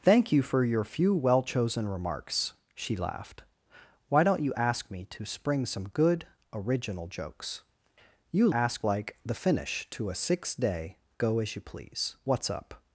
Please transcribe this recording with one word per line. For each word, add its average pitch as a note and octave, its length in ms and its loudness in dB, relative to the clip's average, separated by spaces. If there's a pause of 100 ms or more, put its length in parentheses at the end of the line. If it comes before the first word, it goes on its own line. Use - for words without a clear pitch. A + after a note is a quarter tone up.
"Thank A3+ 280 6
you D3 100 6
for B2+ 240 2
your A2+ 180 2
few F#3 300 2
well B2+ 300 4
chosen A#2 440 0
remarks," F2 640 -4 (200)
she - 220 -4
laughed. - 480 -6 (640)
"Why D3 140 6
don't F#3 180 4
you C#3 140 0
ask A#2+ 340 0
me F#2 160 -8
to - 200 -10
spring C#3 420 -2
some G2 220 -6
good, E3+ 360 2 (260)
original G#2+ 560 -2
jokes? - 540 -8 (720)
You A3 200 4
ask A#2+ 340 0
like G#2 420 -2
the G#2+ 100 -4
finish - 560 -2
to G#2 200 -6
a F2+ 60 -6
six - 400 -2
day F2 400 -2 (220)
go A2+ 200 0
as A2 160 -4
you G2+ 60 -8
please. - 640 -10
What's C3 260 0
up?" - 320 -10 (120)